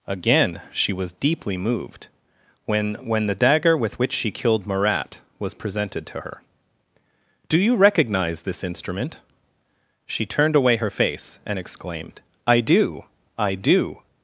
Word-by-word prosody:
Again 95 -3 +2
she - - +1
was 90 -2 -5
deeply 105 - -2
moved 110 +6 -4 0.6
when 105 0 -1
when 110 -2 -1
the 100 - 0
dagger 155 - +5
with 115 -7 -3
which 125 +1 0
she 110 - -1
killed 110 -3 0
Marat 100 +1 -1 0.2
was - - -5
presented 105 0 -5
to - - -9
her. - - -12 1.1
"Do 160 - +4
you 220 +8 +4
recognize 110 - +3
this 95 0 -6
instrument?" 90 -2 -6 0.8
She 110 - -3
turned 150 +9 +2
away 130 -4 +6
her 110 -3 -2
face - - -2
and - - -3
exclaimed: - - -9 0.2
"I 120 0 +6
do! 120 - +2 0.3
I 100 -2 +1
do!" 95 - +2
105 Hz, 145 wpm, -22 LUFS, 95-130 Hz, 1.1 s, away